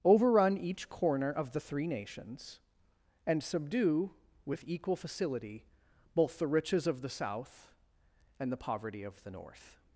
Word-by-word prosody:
Overrun 205 0 +8
each 185 +1 -5
corner 140 -5 +1
of 150 -3 -4
the 150 - -2
three 145 +1 -4
nations, 100 -11 -8 0.7
and 160 -3 +2
subdue, 170 - +1 0.3
with 140 0 -5
equal 175 +3 -2
facility, 135 - -5 0.5
both 165 0 +3
the 165 - +1
riches 160 +3 +2
of 135 -6 0
the 140 - -6
south - - -7 0.7
and 130 -2 -2
the 130 - -3
poverty 105 -2 -6
of 100 0 -12
the 100 - -12
north? 95 -1 -16
155 Hz, 145 wpm, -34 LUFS, 130-175 Hz, 0.7 s, Overrun